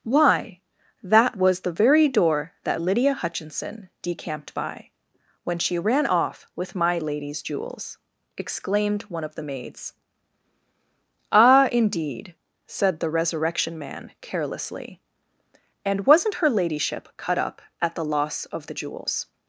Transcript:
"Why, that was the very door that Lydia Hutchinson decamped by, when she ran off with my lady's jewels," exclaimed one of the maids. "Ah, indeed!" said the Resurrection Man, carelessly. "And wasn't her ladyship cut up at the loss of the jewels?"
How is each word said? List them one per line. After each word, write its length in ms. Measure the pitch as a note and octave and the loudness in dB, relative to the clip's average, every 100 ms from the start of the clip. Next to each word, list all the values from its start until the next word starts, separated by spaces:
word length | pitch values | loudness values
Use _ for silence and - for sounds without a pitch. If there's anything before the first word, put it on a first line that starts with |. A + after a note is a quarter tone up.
"Why, 580 | G#3+ C4+ C#4+ E3 F3 F3+ _ _ _ _ | 2 4 4 4 -2 -16 _ _ _ _
that 320 | F3+ A3 B3 | 4 4 4
was 240 | F#3 F#3 F#3 | 4 2 2
the 120 | F#3+ | -4
very 360 | E3 A#3 D#4 D4+ | 2 4 6 4
door 460 | A#3+ E3 D3 D#3+ _ | 4 2 2 -4 _
that 180 | E3 - | -4 -2
Lydia 360 | E3+ G3+ C4+ | 0 2 0
Hutchinson 760 | C4+ E3+ - D#3 - - - F#3+ _ | 0 -6 -6 -10 -8 -8 -10 -16 _
decamped 540 | F3 E3+ - D3+ - | -6 -6 -6 -8 -6
by, 360 | - D3+ - - _ _ _ _ _ | -6 -6 -8 -18 _ _ _ _ _
when 160 | - E3+ | -6 -4
she 180 | - F3 | -2 0
ran 300 | F#3 C4 D4 | 0 0 2
off 400 | F3 C#3+ - - | 0 -2 -6 -16
with 200 | - F3+ | -8 -6
my 240 | F#3+ E3+ F3 | -2 0 0
lady's 440 | D3+ D3 C#3+ D3+ | -2 -4 -6 -8
jewels," 560 | - D3 - - - - _ _ _ - | -6 -6 -6 -10 -14 -18 _ _ _ -10
exclaimed 680 | F3+ - - G#3 G#3 G#3 | -8 -8 -2 0 0 -2
one 200 | - E3 | -4 -6
of 100 | D#3 | -6
the 80 | - | -6
maids. 520 | D3+ C3+ - - - _ _ _ _ _ _ _ _ _ _ _ _ _ _ | -6 -6 -8 -12 -16 _ _ _ _ _ _ _ _ _ _ _ _ _ _
"Ah, 380 | G#3 A#3+ C4+ C4+ | 6 8 8 6
indeed!" 640 | A#3+ A3 E3 D3+ A#2+ - - _ _ _ | 2 2 0 -4 -6 -10 -20 _ _ _
said 320 | - G3 D#3+ | 0 0 2
the 120 | D#3+ | -2
Resurrection 680 | D#3+ E3+ D#3+ D#3+ F3 - E3 | 0 0 0 -2 -2 -4 -6
Man, 320 | C#3 E2 - _ | -10 -10 -14 _
carelessly. 800 | - F3 C#3+ - - - - F3+ _ _ _ _ _ _ _ _ | -6 -4 -2 -4 -8 -8 -10 -16 _ _ _ _ _ _ _ _
"And 200 | G3 G3 | -2 0
wasn't 380 | G3 D#4+ A4 - | 4 4 4 0
her 60 | D#4 | 0
ladyship 580 | A3 E3+ D3+ - A#2 - - | 2 0 -2 -4 -6 -10 -10
cut 220 | - F3 | -4 -2
up 220 | - - - _ | -2 -6 -20 _
at 140 | E3+ | -4
the 100 | F3 | -2
loss 420 | D#3 D3+ D3+ - - | -2 0 -2 -4 -8
of 200 | E3+ D3 | -8 -8
the 80 | |
jewels?" 520 | D3 - - - - - _ | -10 -8 -8 -6 -6 -8 _